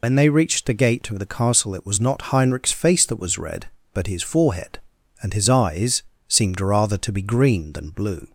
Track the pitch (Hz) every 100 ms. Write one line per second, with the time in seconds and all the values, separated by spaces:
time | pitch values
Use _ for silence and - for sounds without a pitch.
0 | 117 135 151 147 165 - - 104 123 117
1 | - 101 98 - 120 120 107 92 98 98
2 | 120 139 - 131 131 127 - - 165 180
3 | - 113 90 - 78 85 - - _ 101
4 | 92 90 - 160 156 82 - - - _
5 | _ _ 98 101 101 127 98 80 120 -
6 | - _ _ - 104 92 98 104 107 101
7 | - 98 98 117 139 101 76 76 76 -
8 | 104 80 -